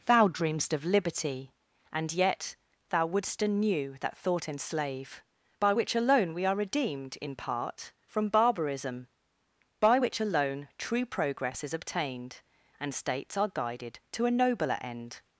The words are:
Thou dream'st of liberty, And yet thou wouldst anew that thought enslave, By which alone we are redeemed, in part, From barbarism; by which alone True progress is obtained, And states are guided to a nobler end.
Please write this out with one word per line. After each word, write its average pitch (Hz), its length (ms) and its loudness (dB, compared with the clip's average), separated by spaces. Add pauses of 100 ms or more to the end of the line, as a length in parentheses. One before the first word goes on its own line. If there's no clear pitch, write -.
Thou 233 220 8
dream'st 156 460 0
of 143 100 -2
liberty, 156 680 0 (380)
And 160 200 -2
yet 180 440 0 (340)
thou 165 160 2
wouldst 190 360 -2
anew 202 580 0
that - 180 -4
thought 175 320 -2
enslave, 143 720 -6 (380)
By 202 140 4
which 214 240 0
alone 233 380 4
we 175 120 -2
are 190 100 2
redeemed, 196 640 -2
in 139 180 -8
part, - 580 -6 (140)
From 214 220 -2
barbarism; 147 800 2 (720)
by 233 180 6
which 262 240 0
alone 143 480 0 (100)
True 240 280 -2
progress 139 580 -2
is 143 100 -4
obtained, 131 680 -6 (360)
And 143 160 -4
states - 420 -4
are 202 120 2
guided 120 520 -6 (120)
to 233 140 0
a 240 40 2
nobler 240 500 2
end. 120 420 -10 (180)